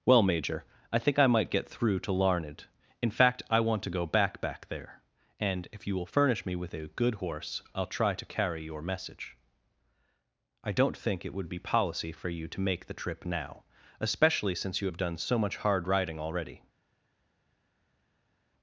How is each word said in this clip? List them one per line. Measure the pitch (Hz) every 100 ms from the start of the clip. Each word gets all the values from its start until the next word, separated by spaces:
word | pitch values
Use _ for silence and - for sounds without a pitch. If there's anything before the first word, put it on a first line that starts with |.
"Well, | - 127
Major, | 95 85 71 80 - - _
I | 120
think | - 139
I | 131
might | 120 90
get | 98 -
through | - 117 95
to | -
Larned; | 92 95 90 76 73 - _ _ _
in | 117
fact | - 127 - -
I | 113
want | 113 107
to | 101
go | 90 87
back | 110 98 -
back | 80 67 -
there, | 73 - - _ _ _ _
and | 104 92 90
if | 104
you | -
will | 92 87
furnish | - 143 113
me | 95
with | 90 87
a | 82 78
good | - 120
horse | 110 90 78 - - -
I'll | 95
try | 92 - 107
to | 95 -
carry | - 98 80
your | 80 78
message." | 85 95 - - - - _ _ _ _ _ _ _ _ _ _ _ _
"I | 110
don't | 101 135 113
think | 117 92
it | 90
would | 95 90
be | 87
policy | - 120 92 - 82
for | 80 90
you | 85 80
to | - 95
make | 90 -
the | -
trip | - 80
now, | 85 85 69 - _ _ - _
especially | 110 - 160 - 101
since | 90 95 92
you | 95
have | 87
done | 90 82
so | - 120
much | 101 -
hard | 107 95 87
riding | 95 87 78
already. | 78 85 82 65 _ _ _ _ _ _ _ _ _ _ _ _ _ _ _ _ _ _ _ _